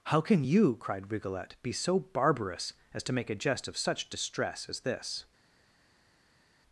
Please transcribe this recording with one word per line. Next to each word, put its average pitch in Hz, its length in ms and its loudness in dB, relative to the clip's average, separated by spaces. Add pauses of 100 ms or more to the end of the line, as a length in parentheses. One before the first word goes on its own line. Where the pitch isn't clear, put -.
"How 151 140 4
can 147 240 6
you," 139 360 6
cried 98 340 -6
Rigolette, 95 500 -4
"be 127 120 -4
so 185 260 0
barbarous 123 720 0 (220)
as 107 100 -6
to 127 100 -2
make 123 160 -2
a 110 60 -2
jest 123 320 -2
of - 80 -10
such - 320 -4
distress - 640 -6
as - 120 -10
this?" - 460 -6 (1500)